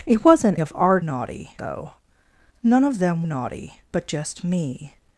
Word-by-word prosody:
It 230 +2 +2
wasn't 275 - +7
of 155 -1 -3
our 185 +1 +4
naughty, 155 -7 -8
though, - - -10 0.7
none 250 +3 +5
of 270 -8 0
them 170 -2 0
naughty 150 -7 -7
but 175 - -4
just 155 +3 -7
me." 150 -6 -5
175 Hz, 150 wpm, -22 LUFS, 155-220 Hz, 0.7 s, wasn't